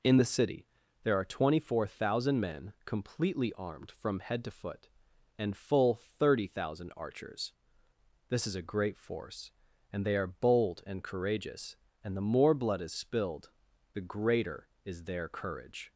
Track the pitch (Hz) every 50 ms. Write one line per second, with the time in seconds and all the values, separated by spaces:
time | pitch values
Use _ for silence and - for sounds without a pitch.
0 | - 127 131 127 123 - - - 117 - - - - _ _ _ _ _ _ _
1 | _ 117 104 95 95 - - - 131 139 151 160 - - 123 113 107 101 - -
2 | 113 101 107 120 123 139 143 123 101 87 78 69 73 - - _ _ - 131 107
3 | 98 - - - 160 190 180 143 127 110 - - 95 87 78 69 - - - -
4 | - 107 101 95 - - 117 120 120 113 - - - 87 76 - - _ _ _
5 | _ _ _ _ _ _ _ - 107 104 95 - - - 147 139 127 123 117 -
6 | - - - - 151 147 139 117 101 92 - 98 87 78 78 85 87 85 - -
7 | 80 73 - - - - - - - - _ _ _ _ _ _ _ _ _ _
8 | _ _ _ _ _ _ 127 120 - 110 92 95 85 - - 104 104 107 - -
9 | - - 90 82 - - - - - - _ _ _ _ _ _ _ _ - 104
10 | 98 104 101 98 95 92 92 _ - 120 123 120 113 92 85 - - 101 98 92
11 | - - - 92 90 101 107 107 - - - - - - - _ _ _ _ _
12 | - 104 95 98 98 104 117 127 139 156 156 135 123 113 101 90 87 80 - -
13 | - _ - 117 101 90 78 71 - - _ _ _ _ _ _ _ _ _ 104
14 | 90 87 - 104 107 113 120 120 107 87 73 - - _ _ _ _ 98 87 85
15 | 85 92 90 87 85 80 - - - 95 80 65 62 65 - - - - _